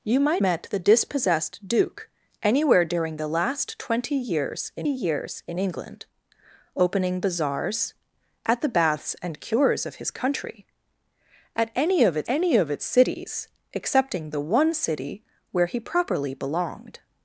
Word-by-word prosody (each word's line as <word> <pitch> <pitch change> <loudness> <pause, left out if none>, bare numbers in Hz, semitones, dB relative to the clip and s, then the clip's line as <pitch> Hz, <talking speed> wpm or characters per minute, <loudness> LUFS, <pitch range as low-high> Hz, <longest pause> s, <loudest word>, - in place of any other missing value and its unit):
You 235 +5 +2
might 300 +5 +2
met 175 -3 +1
the 200 - -1
dispossessed 195 - +2
Duke 235 - 0 0.3
anywhere 235 - +5
during 165 -2 -2
the 155 0 -4
last 260 - -1
twenty 245 +4 -2
years 185 - -2
in - - -3
years 185 - -2
in 170 +1 -6
England, 190 -1 -4 0.7
opening 180 0 +1
bazaars, 175 +4 -1 0.5
at 230 +1 +2
the 300 - +1
baths 160 - +1
and 165 -4 -6
cures 250 +5 +2
of - - -7
his - - -3
country, 255 -6 -4 0.9
at 225 0 +1
any 320 +2 +4
of 170 -8 +3
its 150 - -4
any 300 +1 +3
of 165 -8 +2
its 145 - -3
cities 255 0 +2 0.2
excepting 225 - 0
the 150 -1 -3
one 245 - +3
city 160 - -3 0.3
where 175 -1 +2
he 240 - -4
properly 225 - -1
belonged. 155 +6 -5
195 Hz, 145 wpm, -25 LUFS, 165-255 Hz, 0.9 s, anywhere